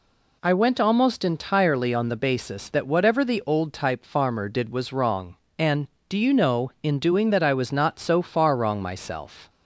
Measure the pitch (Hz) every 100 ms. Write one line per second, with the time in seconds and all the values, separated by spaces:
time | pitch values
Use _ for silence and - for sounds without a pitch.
0 | _ _ _ _ 175 185 240 254 214 233
1 | 254 - 180 160 - 196 180 131 123 120
2 | 120 113 135 127 - 101 - 147 131 160
3 | 208 233 254 233 - 156 160 - 139 127
4 | - 147 131 113 101 123 117 120 123 131
5 | 123 95 90 - _ - 160 147 143 _
6 | _ 202 247 269 151 120 127 _ 156 143
7 | 165 185 220 196 156 135 123 139 156 -
8 | - 170 170 165 160 131 110 104 92 95
9 | - 80 69 - - _